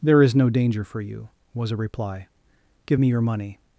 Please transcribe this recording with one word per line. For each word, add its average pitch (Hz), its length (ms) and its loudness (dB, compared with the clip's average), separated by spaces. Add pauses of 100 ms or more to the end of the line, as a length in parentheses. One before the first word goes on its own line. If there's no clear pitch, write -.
"There 147 220 6
is 127 120 4
no 131 140 4
danger 117 340 0
for 110 180 -12
you," 107 280 -14 (240)
was 117 180 -6
a 117 40 -4
reply. 101 520 -8 (580)
"Give 143 140 0
me 135 100 2
your 120 140 0
money." 104 380 -4 (180)